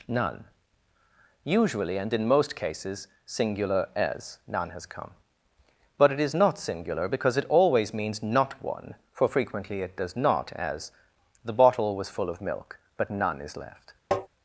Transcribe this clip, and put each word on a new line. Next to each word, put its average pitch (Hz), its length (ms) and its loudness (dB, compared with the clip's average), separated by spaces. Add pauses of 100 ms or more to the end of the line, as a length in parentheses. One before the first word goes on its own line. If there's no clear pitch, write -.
None. 107 380 -2 (960)
Usually, 131 540 0
and 104 160 -2
in 110 140 0
most 143 280 4
cases, 95 520 -6 (180)
singular; 98 720 0
as, - 420 -2 (100)
None 90 220 -4
has 87 160 -12
come. - 260 -14 (840)
But 143 140 8
it 139 80 -2
is 147 140 0
not 175 260 4
singular 85 480 -4
because 127 300 0
it 135 120 0
always 139 460 4
means 107 280 -4
not 120 400 2
one, - 320 -8 (200)
for 131 140 2
frequently 101 540 -2
it 90 140 -6
does 90 200 -4
not, 120 400 0
as, 76 360 -6 (520)
The 113 80 -6
bottle 110 440 4
was 95 120 -4
full 92 220 -2
of 85 120 -8
milk, 80 360 -6 (180)
but - 140 0
none 92 300 -2
is 73 160 -10
left. - 380 -16 (500)